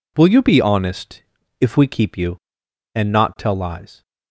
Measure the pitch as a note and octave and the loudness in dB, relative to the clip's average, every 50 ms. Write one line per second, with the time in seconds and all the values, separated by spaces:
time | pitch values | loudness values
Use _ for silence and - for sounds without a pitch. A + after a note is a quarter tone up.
0 | _ _ _ - D#3+ F#3 G#3 C4+ B3+ - F3+ B2+ - G#2 G2+ G2 F#2 F2+ F#2 - | _ _ _ 2 4 4 4 2 4 4 2 2 2 2 0 0 -2 -4 -6 -10
1 | - _ - - _ _ _ _ _ _ _ _ C3+ A#2 - D3 C#3+ C3 - - | -16 _ -20 -20 _ _ _ _ _ _ _ _ -4 0 2 0 0 0 0 -4
2 | A2 G2 - - F2+ F2 F2 _ _ _ _ _ _ _ _ _ _ _ _ A2+ | -4 -4 -2 -6 -6 -6 -8 _ _ _ _ _ _ _ _ _ _ _ _ -4
3 | G#2+ G#2 G2+ G#2+ A2 - - - - A2+ G2 F#2+ F#2 F2 E2+ - G2+ - - _ | -4 0 0 0 0 0 -4 -6 -4 -4 -4 -4 -6 -8 -10 -12 -16 -20 -20 _
4 | _ _ _ _ _ _ | _ _ _ _ _ _